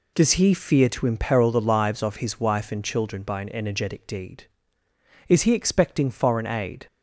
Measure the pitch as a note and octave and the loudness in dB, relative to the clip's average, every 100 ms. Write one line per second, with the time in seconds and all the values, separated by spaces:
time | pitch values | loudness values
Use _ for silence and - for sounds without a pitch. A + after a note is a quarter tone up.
0 | _ - D#3+ - G3 F#3 - C#3+ B2+ - | _ 0 2 4 4 2 2 4 4 2
1 | B2+ A2+ - C3 A#2 A#2 A2 G#2+ G#2+ A2 | -2 -2 2 4 4 2 2 2 0 -2
2 | G#2+ - A#2 - A2 G#2 - G#2 G2+ A#2+ | -6 -4 -8 -2 -2 -2 -4 -8 -4 -4
3 | A2 G2 G2+ G2 G2+ A2+ G#2+ G2+ G2+ - | -4 -6 -8 -8 -8 -8 -6 -6 -6 -8
4 | - G2+ F#2 - - _ _ _ _ _ | -10 -10 -10 -16 -20 _ _ _ _ _
5 | _ _ _ F3 A3+ A#3 - - E3+ - | _ _ _ 4 4 0 0 0 0 0
6 | C3+ - C3 A#2 A2 A2+ F#2 - - _ | -4 0 0 0 -2 -6 -6 -10 -18 _